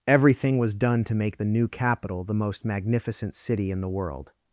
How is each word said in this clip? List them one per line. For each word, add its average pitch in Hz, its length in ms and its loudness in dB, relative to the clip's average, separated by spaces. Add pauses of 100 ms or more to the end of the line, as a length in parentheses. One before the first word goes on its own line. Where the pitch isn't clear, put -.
Everything 135 500 4
was 117 160 2
done 117 300 2
to 113 100 -2
make 107 260 -2
the 107 80 -4
new 110 220 2
capital 101 560 -2
the 104 120 -4
most 104 300 -2
magnificent 107 720 -2
city 104 340 -2
in 95 120 -4
the 95 80 -4
world. 82 420 -6 (220)